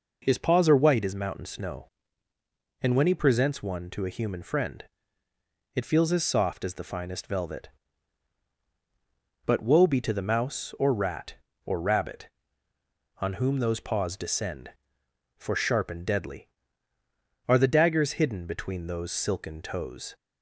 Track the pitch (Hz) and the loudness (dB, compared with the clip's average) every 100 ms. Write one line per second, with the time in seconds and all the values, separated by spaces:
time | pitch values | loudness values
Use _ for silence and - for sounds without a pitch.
0 | _ _ - 127 - 175 165 139 151 123 | _ _ 0 0 4 6 8 8 6 4
1 | 98 98 98 - 92 - 92 69 - _ | 0 -2 -4 -6 -10 -8 -6 -8 -14 _
2 | _ _ _ _ _ _ _ _ 123 123 | _ _ _ _ _ _ _ _ 2 4
3 | 160 180 143 117 139 - 98 90 87 - | 4 4 4 4 2 -2 -6 -6 -6 -4
4 | 92 - 110 92 - 147 98 - - _ | -4 -2 -4 -4 -4 -4 -4 -8 -20 _
5 | _ _ _ _ _ _ _ - - 156 | _ _ _ _ _ _ _ -6 0 2
6 | 165 175 - 120 92 - 92 - 85 90 | 2 0 0 0 0 -2 -8 -8 -8 -8
7 | 90 90 - 95 85 76 - _ _ _ | -6 -8 -4 -4 -4 -8 -12 _ _ _
8 | _ _ _ _ _ _ _ _ _ _ | _ _ _ _ _ _ _ _ _ _
9 | _ _ _ _ - 123 113 160 180 135 | _ _ _ _ -2 0 4 6 6 4
10 | - 101 95 113 131 - - - 139 113 | 0 -2 0 -2 -2 -8 -12 -2 0 2
11 | 95 80 - - _ _ - 92 90 107 | 0 -2 -12 -20 _ _ -4 -2 2 0
12 | 87 - - _ _ _ _ _ _ _ | 0 -10 -18 _ _ _ _ _ _ _
13 | _ _ 98 95 127 139 117 113 - 107 | _ _ -6 0 0 2 0 -2 -2 -2
14 | 90 90 87 - 101 71 62 _ _ _ | -2 -4 -6 -4 -4 -8 -14 _ _ _
15 | _ _ _ _ - 98 - 117 95 85 | _ _ _ _ -4 -2 2 0 0 -4
16 | 92 101 69 71 - _ _ _ _ _ | -2 -2 -2 -12 -16 _ _ _ _ _
17 | _ _ _ _ - 127 131 151 170 160 | _ _ _ _ 2 4 6 4 4 2
18 | 147 - 151 101 85 85 - 92 85 87 | -2 0 0 0 -6 -8 -6 -6 -4 -4
19 | 87 - - 95 82 78 - 92 69 67 | -4 -4 -2 -4 -4 -12 -8 -6 -6 -10
20 | - - _ _ | -16 -16 _ _